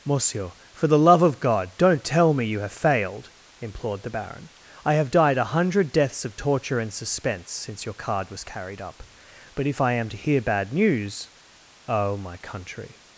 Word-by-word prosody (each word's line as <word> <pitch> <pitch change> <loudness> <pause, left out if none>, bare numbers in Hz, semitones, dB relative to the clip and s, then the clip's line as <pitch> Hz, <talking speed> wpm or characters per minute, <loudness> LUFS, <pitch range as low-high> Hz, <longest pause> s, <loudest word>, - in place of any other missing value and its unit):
"Monsieur, 105 -10 -1 0.2
for 160 - 0
the 155 0 +6
love 170 +3 +8
of 165 -10 +4
God, 95 -8 -1
don't 180 -5 +4
tell 165 +1 +4
me 130 -4 -1
you 110 -2 -3
have 105 -1 -7
failed," - - 0 0.3
implored 100 -2 -8
the - - -9
baron. - - -10 0.3
"I 150 - +2
have 150 -4 0
died 150 -6 +5
a 125 - -1
hundred 180 -1 +1
deaths 145 -4 +1
of 110 -4 -10
torture 140 -2 -1
and 110 -3 -6
suspense 100 -4 -3
since - - -7
your - - -9
card - - -5
was - - -11
carried 95 +2 -11
up. - - -14 0.5
But 140 - -2
if 145 -1 -3
I 125 -2 +3
am 115 -2 -2
to 105 - -11
hear 145 +5 +1
bad 100 -3 -2
news... 135 - 0 0.5
Oh, 100 -2 -1
my 90 -3 -11
country!" 95 0 -14
125 Hz, 190 wpm, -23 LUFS, 100-150 Hz, 0.5 s, love